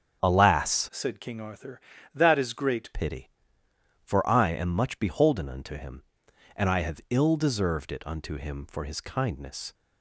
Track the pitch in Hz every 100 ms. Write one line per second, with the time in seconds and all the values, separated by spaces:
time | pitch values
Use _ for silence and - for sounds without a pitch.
0 | _ _ 95 92 101 78 - - - -
1 | 131 104 - 113 107 104 135 127 - -
2 | - 135 165 147 123 120 139 117 - -
3 | 76 - - _ _ _ _ _ _ _
4 | _ 98 - 120 95 78 87 87 127 -
5 | 101 - 156 113 67 65 - 73 71 65
6 | _ _ _ _ - - 95 92 82 78
7 | _ 127 156 156 151 110 92 80 - 71
8 | 76 80 - 73 71 69 69 - 73 78
9 | - - 131 67 67 - - _ _ _